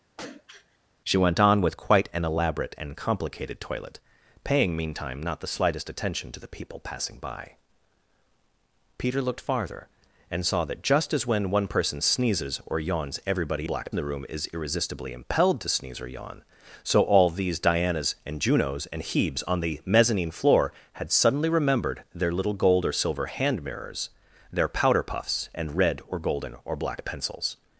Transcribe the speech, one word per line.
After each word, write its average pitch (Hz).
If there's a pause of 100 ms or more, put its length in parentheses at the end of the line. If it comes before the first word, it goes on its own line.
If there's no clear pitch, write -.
(1040)
She -
went 90
on 104
with 87
quite -
an 87
elaborate 80
and 73
complicated -
toilet, - (460)
paying 107
meantime 76
not 80
the -
slightest 82
attention 85
to -
the -
people -
passing -
by. 57 (1500)
Peter 127
looked 127
farther, - (420)
and 90
saw 87
that 71
just 147
as 127
when 104
one 101
person 85
sneezes 90
or 82
yawns 78
everybody 80
black 71
in 95
the 76
room 71
is 76
irresistibly 76
impelled 151
to -
sneeze -
or 62
yawn, 57 (400)
so 101
all 92
these 87
Dianas 85 (100)
and 76
Junos 78
and 80
Hebes 85
on 90
the 82
"mezzanine 101
floor" 101 (200)
had -
suddenly 147
remembered 139 (120)
their 87
little 95
gold 92
or 76
silver 69
hand 131
mirrors, - (420)
their 82
powder 113
puffs -
and 78
red 82
or 90
golden 71 (100)
or 78
black 71
pencils. - (220)